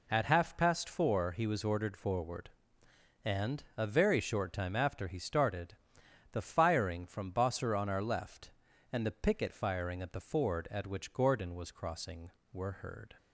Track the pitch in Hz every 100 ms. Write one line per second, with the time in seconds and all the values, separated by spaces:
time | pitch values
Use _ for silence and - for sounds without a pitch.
0 | _ 113 113 160 160 - 170 165 - -
1 | 156 101 87 90 110 107 107 107 107 98
2 | 101 92 82 87 - _ _ _ - _
3 | _ _ 110 98 107 147 - - 110 117
4 | 208 143 - 107 90 - 92 107 139 -
5 | 95 92 - 151 127 90 85 - _ -
6 | - - - 113 - - 165 156 95 85
7 | 87 - 95 98 123 - 123 104 101 98
8 | 110 107 - - - - _ _ _ 120
9 | 110 - - 214 98 - 104 92 87 90
10 | 90 95 - 156 120 85 82 104 98 95
11 | - - 127 123 90 87 87 - 85 82
12 | - 85 85 _ _ 92 95 95 90 87
13 | 107 - _